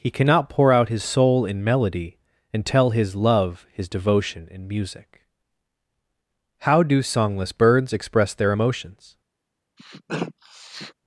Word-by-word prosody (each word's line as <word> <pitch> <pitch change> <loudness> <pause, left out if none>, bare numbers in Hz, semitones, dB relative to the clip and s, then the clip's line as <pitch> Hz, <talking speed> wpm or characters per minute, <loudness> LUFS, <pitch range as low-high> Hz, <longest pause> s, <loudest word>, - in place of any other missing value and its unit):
He 125 - -3
cannot 140 +4 +2
pour 135 -2 +4
out 120 -2 +3
his 110 -4 -4
soul 130 0 +2
in 100 0 -6
melody 95 -8 -2 0.3
and 110 -2 -5
tell 130 +3 +3
his 110 -4 -2
love 100 -4 0
his 100 -3 -9
devotion 95 -3 -2
in 95 0 -17
music. 100 -1 -10 1.3
How 155 +4 +4
do 140 -5 +2
songless 100 -6 -2
birds 120 +3 +3
express 105 -1 -1
their 100 -2 0
emotions? 105 -3 -4
110 Hz, 125 wpm, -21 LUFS, 100-125 Hz, 1.3 s, pour